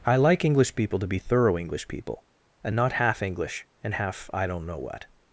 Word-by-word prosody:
I 120 Hz, -, +5 dB
like 155 Hz, +7 st, +6 dB
English 145 Hz, -5 st, +4 dB
people 110 Hz, -2 st, 0 dB
to 105 Hz, -, -3 dB
be 95 Hz, 0 st, -2 dB
thorough 120 Hz, -3 st, +3 dB
English 85 Hz, -1 st, -6 dB
people, -, -, -10 dB, 0.4 s
and 110 Hz, -, -3 dB
not 120 Hz, +2 st, +2 dB
half 115 Hz, -3 st, +2 dB
English 95 Hz, -3 st, -5 dB, 0.2 s
and -, -, -3 dB
half -, -, -5 dB
I 95 Hz, 0 st, -1 dB
don't 85 Hz, -3 st, -6 dB
know 85 Hz, -1 st, -8 dB
what. -, -, -10 dB
110 Hz, 215 wpm, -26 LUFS, 95-125 Hz, 0.4 s, like